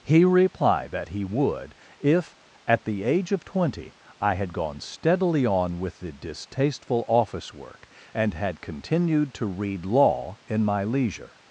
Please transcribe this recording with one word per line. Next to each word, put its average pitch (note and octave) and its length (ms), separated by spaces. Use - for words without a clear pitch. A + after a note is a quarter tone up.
He D#3+ 220
replied C#3 680
that E2+ 180
he G2 160
would, F#2 500
if, D#3+ 380
at A#2 160
the G2+ 180
age E3 300
of F#3+ 140
twenty, E3 500
I G#2 140
had F2+ 180
gone D#2 260
steadily E3 680
on F2+ 320
with F2+ 220
the E2+ 120
distasteful A#2 960
office A2+ 420
work, - 360
and A2 220
had F2 260
continued D3+ 760
to A2+ 120
read F#2+ 400
law G#2+ 500
in A2 180
my G2+ 200
leisure. A#2+ 640